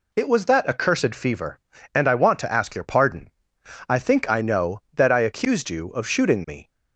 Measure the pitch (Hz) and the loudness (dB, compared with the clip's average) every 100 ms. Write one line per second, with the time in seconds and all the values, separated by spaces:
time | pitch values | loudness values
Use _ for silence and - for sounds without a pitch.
0 | _ - 269 233 185 - - - - 170 | _ -4 0 0 4 2 2 -2 0 0
1 | 131 - 127 107 78 - _ - - 143 | 0 -2 -4 -4 -6 -10 _ -20 -4 0
2 | 143 123 185 196 127 117 104 - - 131 | 2 4 2 2 -2 -2 -4 -8 -2 2
3 | 135 87 - _ _ _ - - - 127 | 2 0 -18 _ _ _ -20 -20 -2 -2
4 | - 269 - 113 110 101 87 101 _ - | 2 0 2 -2 0 0 -2 -6 _ 0
5 | 131 123 113 - 247 214 - 82 82 - | 2 4 0 -2 -2 -2 -4 -8 -6 -8
6 | 110 - 247 110 82 73 - _ _ | -4 0 2 0 -2 -12 -18 _ _